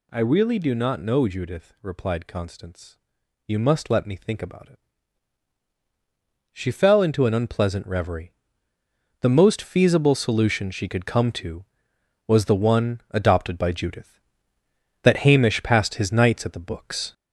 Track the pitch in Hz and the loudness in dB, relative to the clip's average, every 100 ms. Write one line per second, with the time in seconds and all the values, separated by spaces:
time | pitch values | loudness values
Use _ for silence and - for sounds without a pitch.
0 | _ 117 117 170 226 226 156 117 123 120 | _ -4 0 2 0 0 -2 -2 -2 -4
1 | 101 135 117 92 87 85 _ _ 98 87 | -2 0 0 -4 -8 -10 _ _ -14 -8
2 | 98 85 - 90 87 - 87 - - _ | -6 -6 -6 -10 -10 -14 -20 -20 -20 _
3 | _ _ _ _ - 107 120 156 - 110 | _ _ _ _ -6 0 0 0 0 -2
4 | 101 98 - 110 - - - 131 _ _ | -2 -12 -8 -8 -10 -14 -20 -20 _ _
5 | _ _ _ _ _ _ _ _ _ _ | _ _ _ _ _ _ _ _ _ _
6 | _ _ _ _ _ - 131 - 190 208 | _ _ _ _ _ -8 -8 0 4 4
7 | 175 139 123 113 120 - 101 98 92 92 | 2 2 2 2 -2 -2 -2 -2 -6 -6
8 | 85 82 90 _ _ _ _ _ _ _ | -6 -10 -12 _ _ _ _ _ _ _
9 | _ _ 127 127 202 - - 180 185 165 | _ _ 2 6 6 4 -4 2 4 4
10 | 147 135 - 110 110 - 98 - 98 95 | 2 0 0 2 2 0 -8 -8 -8 -6
11 | - 120 120 - 90 82 - _ _ _ | -2 0 0 -4 -10 -12 -18 _ _ _
12 | _ _ - 110 104 98 110 113 117 120 | _ _ 0 2 2 0 2 2 0 -8
13 | _ 110 104 92 - 90 90 87 87 - | _ 0 2 2 0 -4 -4 -4 -8 -10
14 | - _ _ _ _ _ _ _ _ _ | -20 _ _ _ _ _ _ _ _ _
15 | 123 - 139 143 117 - - 117 - - | 2 4 4 6 4 0 2 2 2 -4
16 | 98 113 120 107 - 87 87 110 _ - | -2 2 2 2 -8 -10 -12 -12 _ -12
17 | - _ _ | -12 _ _